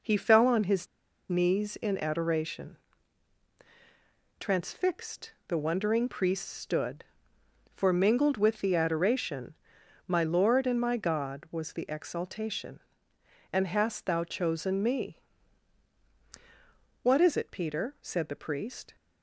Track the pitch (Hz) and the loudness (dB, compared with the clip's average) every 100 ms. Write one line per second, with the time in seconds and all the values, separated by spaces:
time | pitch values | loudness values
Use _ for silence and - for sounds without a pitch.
0 | - 208 - 220 247 233 185 190 - _ | 0 0 6 6 6 2 2 0 -2 _
1 | _ _ - 175 175 196 208 - 208 196 | _ _ -4 0 2 2 -2 -4 -4 -2
2 | 156 156 165 160 160 - 143 170 _ _ | -2 -2 0 0 -2 -8 -12 -16 _ _
3 | _ _ _ _ _ _ - - - _ | _ _ _ _ _ _ -20 -20 -20 _
4 | _ _ _ _ - 180 - - 370 - | _ _ _ _ -2 -2 -2 -2 -2 -2
5 | - - - _ - 165 151 180 208 226 | -14 -14 -16 _ -4 -2 0 0 0 0
6 | 240 - 185 190 - - - 165 123 147 | 0 0 0 0 -6 -14 -2 -2 -2 -8
7 | - _ _ _ _ _ _ - 190 180 | -20 _ _ _ _ _ _ 0 2 4
8 | 196 240 294 240 214 - 190 175 160 156 | 4 4 2 4 0 2 0 2 2 2
9 | 190 254 - 139 123 - _ - - - | 2 0 -2 -6 -8 -14 _ -20 -20 -20
10 | - 175 160 170 208 254 254 240 240 240 | -2 0 2 4 4 4 2 0 0 0
11 | 175 156 139 139 - 165 160 - - 151 | 0 -2 -2 -8 -8 -8 -6 -8 -6 -8
12 | - 170 180 - 220 - - 131 _ _ | -6 -8 -6 -6 -6 -6 -10 -16 _ _
13 | _ _ _ _ _ 190 185 202 220 - | _ _ _ _ _ -2 0 0 0 -2
14 | - 170 170 - 170 165 190 190 220 269 | -2 -2 -2 -2 -2 0 -2 0 0 -2
15 | - - _ _ _ _ _ _ _ _ | -6 -10 _ _ _ _ _ _ _ _
16 | _ _ _ - - - - _ _ _ | _ _ _ -20 -20 -20 -20 _ _ _
17 | 240 277 339 160 - - 160 147 240 _ | 2 6 4 2 -4 -6 -4 -2 -6 _
18 | - 180 160 147 - 143 226 - - _ | -6 -4 -4 -6 -6 -6 -6 -10 -18 _
19 | _ _ | _ _